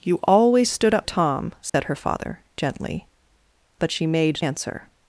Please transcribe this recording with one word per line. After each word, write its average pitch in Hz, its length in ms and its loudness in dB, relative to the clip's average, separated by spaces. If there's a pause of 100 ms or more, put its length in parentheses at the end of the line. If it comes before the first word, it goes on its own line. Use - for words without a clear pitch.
"You 175 200 0
always 240 480 4
stood 220 240 2
up - 120 -2
Tom," - 520 -2 (100)
said - 220 -2
her 143 100 -4
father, - 480 -6 (120)
gently. - 540 -6 (680)
But 170 120 -2
she - 140 -4
made 160 400 0
answer. - 500 -6 (200)